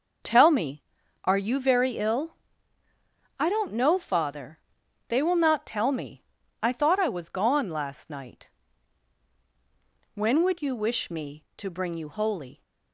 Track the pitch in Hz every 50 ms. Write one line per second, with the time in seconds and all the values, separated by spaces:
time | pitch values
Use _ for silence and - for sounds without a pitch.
0 | _ _ _ _ _ - 226 233 277 339 320 233 170 131 143 147 _ _ _ _
1 | _ _ _ _ - 180 196 196 190 208 254 277 247 262 247 247 254 262 233 -
2 | 208 214 226 262 320 330 _ _ _ _ _ _ _ _ _ _ _ _ _ _
3 | _ _ _ _ _ _ _ - 294 349 403 440 427 - 190 233 247 285 359 381
4 | - - - 170 160 143 135 147 127 135 160 _ _ _ _ _ _ _ _ _
5 | _ _ 226 262 294 339 359 339 330 311 311 311 _ - - 214 220 269 285 214
6 | 143 110 131 - _ _ _ _ _ _ _ _ - 240 247 - 294 302 359 392
7 | 381 269 185 175 165 - - 180 196 233 285 294 254 185 156 151 147 139 139 -
8 | - - 151 139 135 120 - _ - - _ _ _ _ _ _ _ _ _ _
9 | _ _ _ _ _ _ _ _ _ _ _ _ _ _ _ _ _ _ _ _
10 | _ _ _ 202 208 220 262 311 349 370 359 349 294 277 254 220 208 220 240 -
11 | - - 170 160 151 143 147 151 _ _ _ - - 196 170 180 185 175 170 165
12 | 156 147 - 208 214 220 214 175 139 123 139 _ _ _ _ _ _ _